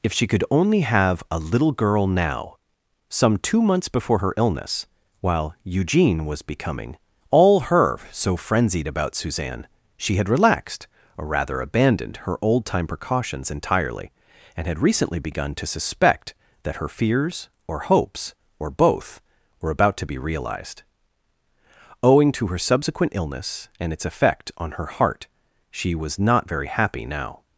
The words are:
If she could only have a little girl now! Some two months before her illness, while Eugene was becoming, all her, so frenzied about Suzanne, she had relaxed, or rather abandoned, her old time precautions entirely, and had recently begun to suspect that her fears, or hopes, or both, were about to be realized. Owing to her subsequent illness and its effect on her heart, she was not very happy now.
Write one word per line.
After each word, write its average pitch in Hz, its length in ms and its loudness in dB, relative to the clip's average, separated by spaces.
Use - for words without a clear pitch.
If 107 100 -2
she - 120 0
could 107 240 2
only 202 300 4
have 98 500 2
a 85 80 -4
little 113 340 2
girl 104 360 2
now! 85 500 -2
Some 110 300 2
two - 240 2
months 185 260 2
before 117 300 0
her 95 180 0
illness, - 520 -2
while 82 340 -2
Eugene 92 640 2
was 76 160 -6
becoming, 64 560 -8
all 185 320 6
her, 123 380 2
so - 240 0
frenzied 92 520 0
about 73 260 -4
Suzanne, 65 540 -6
she - 180 -2
had 92 120 0
relaxed, 175 600 0
or 78 100 -8
rather 69 340 -2
abandoned, 110 640 0
her - 160 -2
old 113 240 2
time 87 220 -2
precautions 78 640 -6
entirely, 73 600 -4
and 87 80 -6
had 82 140 -4
recently 123 400 0
begun 73 340 -6
to - 140 -8
suspect - 640 0
that 78 140 -6
her 78 100 -6
fears, 127 600 -2
or 156 140 -8
hopes, - 520 0
or 76 140 -6
both, - 500 0
were 80 100 -2
about 101 260 2
to - 100 -6
be 69 100 -6
realized. 64 640 -6
Owing 139 300 6
to 117 160 -2
her 90 100 -2
subsequent 147 560 0
illness 71 560 -6
and 82 140 -4
its - 120 -8
effect - 520 0
on 82 140 -6
her 80 160 -8
heart, - 400 -2
she - 240 -4
was 78 240 -6
not 110 320 2
very 71 200 -6
happy 82 380 -4
now. - 360 -8